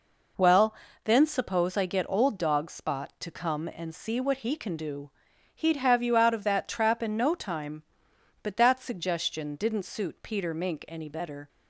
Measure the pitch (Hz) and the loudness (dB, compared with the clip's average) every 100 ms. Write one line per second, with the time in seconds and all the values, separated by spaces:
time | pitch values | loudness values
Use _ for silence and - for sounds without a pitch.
0 | _ _ _ - 180 180 220 - - _ | _ _ _ 2 6 8 6 0 -20 _
1 | - 240 311 - - 185 180 202 185 190 | 2 4 4 2 0 0 2 0 0 -2
2 | - 202 269 202 160 147 160 - - 135 | 0 2 2 2 0 0 -2 -6 -4 -4
3 | 143 _ 170 - 175 151 165 - 165 160 | -6 _ -12 -6 -4 -2 -4 -8 -10 -8
4 | - 233 262 262 226 311 208 160 156 143 | -4 -2 -2 -2 -4 -4 -4 -4 -6 -6
5 | 143 _ _ _ _ _ 320 285 254 240 | -12 _ _ _ _ _ -2 2 2 2
6 | 240 233 233 226 202 196 - - 220 233 | 4 4 4 2 0 -2 -4 0 0 0
7 | 220 214 269 349 - 160 147 156 _ _ | -2 0 0 -2 -4 -6 -6 -10 _ _
8 | _ _ _ _ 208 196 240 254 - 190 | _ _ _ _ -6 4 4 4 -4 -6
9 | 180 170 - - 151 147 220 214 - - | -2 -2 -4 -4 -6 -2 -2 -2 -6 -6
10 | 185 - - 208 175 160 185 156 - 165 | -6 -6 -6 -4 -2 -2 -4 -4 -8 -10
11 | 151 156 165 143 143 _ | -8 -8 -8 -8 -14 _